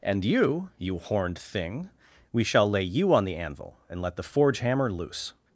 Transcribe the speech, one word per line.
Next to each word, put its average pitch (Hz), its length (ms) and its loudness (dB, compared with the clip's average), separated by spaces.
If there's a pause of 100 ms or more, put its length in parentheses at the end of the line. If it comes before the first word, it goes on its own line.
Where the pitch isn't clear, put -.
"And 98 220 0
you, 180 520 2
you 90 200 -4
horned 90 400 -2
thing, 107 520 -6 (440)
we 117 100 2
shall 107 260 4
lay 98 140 2
you 143 300 2
on 107 120 6
the 92 100 -4
anvil 78 420 -10 (120)
and 90 120 -8
let 90 140 -4
the - 80 -8
forge 143 360 2
hammer 123 320 0
loose. 85 420 -8 (220)